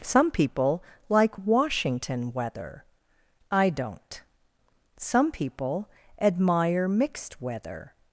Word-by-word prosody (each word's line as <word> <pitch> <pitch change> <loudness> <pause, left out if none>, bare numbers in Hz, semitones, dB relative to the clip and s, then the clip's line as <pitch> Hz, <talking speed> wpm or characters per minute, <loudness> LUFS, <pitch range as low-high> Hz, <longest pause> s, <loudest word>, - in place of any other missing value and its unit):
Some 285 +6 +5
people 145 - +1 0.3
like 215 -1 +4
Washington 145 - 0
weather. 120 -3 -7 0.7
I 195 -1 +5
don't. 130 - -7 0.7
Some 270 +7 +2
people 145 - -5 0.3
admire 180 -2 +3
mixed 240 - -2
weather. 120 -4 -9
180 Hz, 90 wpm, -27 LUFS, 130-215 Hz, 0.7 s, Some